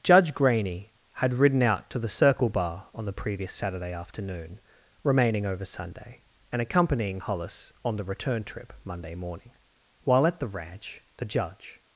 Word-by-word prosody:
Judge 180 -4 +8
Graney 110 -7 +1 0.2
had 130 -1 0
ridden 135 0 +5
out 115 -6 +2
to 125 - -2
the 115 -1 -3
Circle 130 +2 +5
Bar 90 -2 -3
on 110 - -8
the 100 - -4
previous 100 -1 -4
Saturday 90 -3 -3
afternoon, 90 0 -9 0.4
remaining 120 -7 +3
over 95 -1 -3
Sunday, 95 - -8 0.3
and 120 - -1
accompanying 120 - +1
Hollis 90 -2 -5
on 115 -3 -1
the 105 - -4
return 110 +5 -3
trip - - -12
Monday 85 -2 -9
morning. 90 -1 -10 0.5
While 130 +3 +6
at 170 +1 +1
the 140 - -3
ranch 95 +1 -10 0.2
the - - -5
Judge - - -5
105 Hz, 160 wpm, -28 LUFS, 95-125 Hz, 0.5 s, Judge